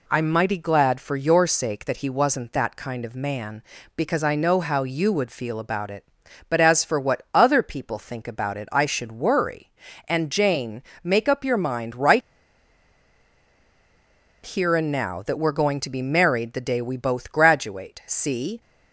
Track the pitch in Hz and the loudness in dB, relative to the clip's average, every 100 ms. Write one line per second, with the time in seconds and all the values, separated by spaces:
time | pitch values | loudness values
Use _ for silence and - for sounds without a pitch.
0 | _ 151 160 165 185 190 160 156 135 127 | _ -2 2 2 2 -2 2 4 4 2
1 | - 139 139 175 175 - 120 104 - 127 | -4 -4 4 4 4 0 -4 -6 -6 -6
2 | 139 131 143 139 117 143 117 - 135 123 | -4 0 0 -2 -4 -2 -2 -4 -8 -8
3 | 117 127 139 135 107 110 _ - - - | -8 -6 -4 -4 -8 -12 _ -20 -14 -6
4 | 160 160 151 147 165 185 156 143 131 131 | -2 0 0 2 2 2 0 -2 -2 0
5 | 202 175 123 - 120 110 110 107 104 101 | 0 0 -4 -6 -6 -6 -4 -6 -6 -10
6 | _ _ _ - - - 160 165 - 151 | _ _ _ -20 -4 4 6 6 2 0
7 | 135 127 - 165 247 277 - - - 107 | 0 -2 0 4 6 4 0 -10 -8 -10
8 | - 117 117 110 101 101 104 139 147 - | -8 -10 -10 -6 -6 -6 -2 0 0 -2
9 | 117 113 165 277 98 - - _ - - | -8 -4 0 0 -2 -8 -20 _ -20 -20
10 | - 165 156 196 202 160 117 110 - - | -4 -2 -2 0 2 0 -4 -10 -16 -12
11 | 175 202 254 277 269 233 160 120 117 120 | 0 2 2 0 0 -2 0 -2 -6 0
12 | 143 220 - _ _ _ _ _ _ _ | 4 4 2 _ _ _ _ _ _ _
13 | _ _ _ _ _ _ _ _ _ _ | _ _ _ _ _ _ _ _ _ _
14 | _ _ _ _ - - 175 165 156 143 | _ _ _ _ -8 -2 0 2 0 -2
15 | 101 90 104 143 156 143 147 143 - 131 | -4 -6 -6 -2 -2 0 0 -2 -6 -6
16 | 131 160 175 120 117 127 123 123 120 131 | 0 2 4 2 -4 -6 -2 -2 -2 -4
17 | 131 123 - 151 160 147 110 95 92 - | -2 -4 -4 4 4 4 0 -10 -14 -18
18 | - - 151 120 143 226 _ _ _ | -10 -6 -4 -4 -4 -8 _ _ _